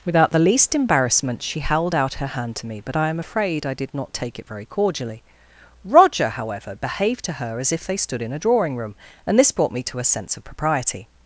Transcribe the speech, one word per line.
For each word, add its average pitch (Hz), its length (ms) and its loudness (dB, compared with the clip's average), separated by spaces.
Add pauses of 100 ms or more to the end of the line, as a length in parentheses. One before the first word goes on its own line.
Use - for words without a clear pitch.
Without 165 280 4
the 165 80 4
least 185 340 4
embarrassment, 143 680 2
she - 160 -6
held 165 360 0
out 135 200 0
her 139 140 -4
hand 120 280 -6
to - 100 -10
me, 107 180 -8
but 131 120 -6
I 156 140 2
am 160 100 -4
afraid 170 480 -2
I 135 80 -2
did 131 220 -6
not 139 180 -6
take - 260 -6
it - 80 -14
very 107 180 -10
cordially. 135 580 -4 (600)
Roger, 220 460 6
however, 104 460 -6
behaved 202 500 -2
to 165 80 -6
her 117 260 -6
as 135 140 -2
if 160 140 -4
they 190 100 -2
stood 123 240 -4
in 113 120 -4
a 151 60 -6
drawing 196 380 2
room, 110 180 -6 (300)
and 208 140 6
this 277 120 6
brought - 220 0
me 123 100 -4
to - 160 -8
a 123 60 -4
sense - 320 -4
of - 80 -18
propriety. 143 640 -4 (180)